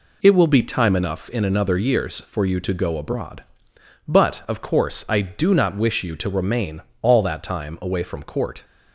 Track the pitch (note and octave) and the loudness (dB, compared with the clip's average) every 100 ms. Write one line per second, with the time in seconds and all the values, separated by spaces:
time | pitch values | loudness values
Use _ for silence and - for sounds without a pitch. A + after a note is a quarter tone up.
0 | _ _ G3 F#3+ E3 C#3 A#2 - A2+ F#2 | _ _ 6 6 6 4 2 2 2 2
1 | F2 D#2 - A#2+ G2+ G2+ F#2+ F#2 A#2 A2+ | 0 -6 -6 -2 0 0 0 0 0 -2
2 | B1+ - - - F#2+ F#2 G2 F2+ F2+ D#2+ | -2 -8 -8 -2 0 0 -2 -2 -2 -2
3 | D2 B2 F2 - - _ _ _ _ _ | -4 -6 -8 -14 -20 _ _ _ _ _
4 | - F3+ A2 - - A2 - D#3 D2 - | 2 4 4 -2 -8 -8 0 0 0 -4
5 | - G#2+ F#2+ - F#3 F3+ G2 G2+ A2+ - | -2 -2 -2 -2 2 2 2 0 -2 -2
6 | F2 D#2 G#2 F#2+ F#2 A#2+ D#2 D#2 - _ | -6 -6 -4 -2 -2 -2 -4 -8 -16 _
7 | A#2 A#2+ F#2+ D2+ - F2+ D2+ D#2+ F#2 F2+ | 2 4 2 -6 -6 -6 -6 -8 -4 -4
8 | E2+ D2 - C#3 F#2 - _ _ _ | -4 -8 -8 -6 -6 -8 _ _ _